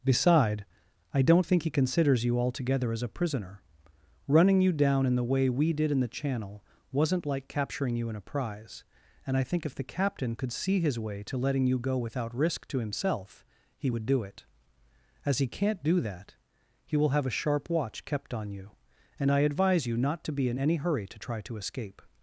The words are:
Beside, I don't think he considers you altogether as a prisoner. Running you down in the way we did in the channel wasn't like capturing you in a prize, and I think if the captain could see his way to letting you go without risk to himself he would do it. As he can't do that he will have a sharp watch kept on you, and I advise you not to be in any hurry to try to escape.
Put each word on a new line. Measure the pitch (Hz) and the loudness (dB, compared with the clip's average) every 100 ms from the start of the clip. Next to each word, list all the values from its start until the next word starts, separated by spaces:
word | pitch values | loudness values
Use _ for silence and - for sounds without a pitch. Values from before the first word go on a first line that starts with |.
Beside, | 131 123 180 170 110 107 - _ _ _ _ | 2 2 6 6 4 -2 -8 _ _ _ _
I | 139 | 2
don't | 131 170 | 6 4
think | 175 180 | 4 2
he | 165 | 2
considers | 147 131 - 151 127 | 0 2 2 4 4
you | 120 120 | 2 0
altogether | 123 - 123 135 120 | 0 -2 -2 0 0
as | 113 | -2
a | 117 | -6
prisoner. | - 175 131 92 101 _ _ - _ _ _ - | -4 -2 -2 -6 -14 _ _ -20 _ _ _ 2
Running | 151 190 190 | 6 6 6
you | 185 | 4
down | 156 143 139 | 4 2 4
in | 135 123 | 2 2
the | |
way | 120 135 131 | 0 2 2
we | 123 160 | 2 0
did | 151 151 | 0 0
in | 139 | 0
the | 123 | 0
channel | - 143 123 101 104 _ _ _ | -4 -4 -4 -6 -12 _ _ _
wasn't | 131 151 180 147 | 0 0 0 -2
like | 139 - | -6 -4
capturing | 147 139 - 131 120 | -4 -4 -2 -2 0
you | 117 | -2
in | |
a | 107 | -6
prize, | - 143 120 104 110 - _ _ _ _ - | -6 -6 -4 -8 -14 -20 _ _ _ _ -2
and | 131 | 0
I | |
think | 131 180 | 0 -2
if | 151 | -4
the | - | -8
captain | 131 - 196 - 120 117 | -8 -2 -2 -2 -4 -4
could | 123 | -6
see | - - 196 | -4 0 2
his | 165 117 | 2 0
way | 110 101 | -4 -6
to | 101 127 | -6 -2
letting | 135 135 | 0 2
you | 131 127 | 2 0
go | 131 131 | -2 -2
without | 117 131 117 | -4 -4 -6
risk | 120 165 - - | 0 0 0 -4
to | 131 | -4
himself | 110 - 190 117 95 - _ _ _ _ | -4 -2 -2 -2 -6 -20 _ _ _ _
he | 135 | -4
would | 117 110 | -2 0
do | 135 | 0
it. | 98 - _ _ _ _ _ _ _ _ | -2 -12 _ _ _ _ _ _ _ _
As | 143 135 | -2 0
he | 131 | -2
can't | - 202 202 | 0 -2 0
do | 143 180 | 0 0
that | 113 90 - _ _ _ _ _ | -2 -8 -14 _ _ _ _ _
he | _ 151 | _ 0
will | 147 | 2
have | 147 | 2
a | 131 - | 0 -2
sharp | 151 147 - | -2 -2 0
watch | 170 117 - | -2 -2 -8
kept | - 143 - | -6 -6 -4
on | 113 104 | -6 -6
you, | 98 95 _ _ _ _ _ | -8 -12 _ _ _ _ _
and | 139 | 0
I | 143 | 4
advise | 151 147 190 180 120 | 2 2 2 2 0
you | 117 | 0
not | 139 160 | 0 -2
to | - | -6
be | 143 127 | -2 -2
in | 123 | 0
any | 139 165 | 0 0
hurry | 165 139 95 | 0 -2 -4
to | 104 | -10
try | - 113 | -8 -6
to | - 110 | -6 -8
escape. | - - 104 - - _ | -8 -8 -10 -12 -20 _